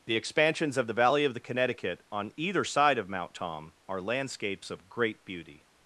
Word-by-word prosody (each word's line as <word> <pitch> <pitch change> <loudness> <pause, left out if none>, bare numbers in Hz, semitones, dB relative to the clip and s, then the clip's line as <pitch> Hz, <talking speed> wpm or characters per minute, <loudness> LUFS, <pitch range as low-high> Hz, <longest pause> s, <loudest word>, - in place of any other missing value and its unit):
The 115 - +2
expansions 155 +5 +2
of 130 -3 +2
the 115 - -4
Valley 125 +5 +5
of 135 -4 0
the - - -7
Connecticut 125 -7 -2
on 105 +1 -5
either 170 +3 0
side 145 +1 +5
of - - -3
Mount 90 -3 -7
Tom, 80 -2 -9 0.2
are 95 -1 -5
landscapes 115 -4 -4
of - - -13
great 115 -2 -2
beauty. 85 -6 -13
115 Hz, 195 wpm, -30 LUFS, 95-135 Hz, 0.2 s, Valley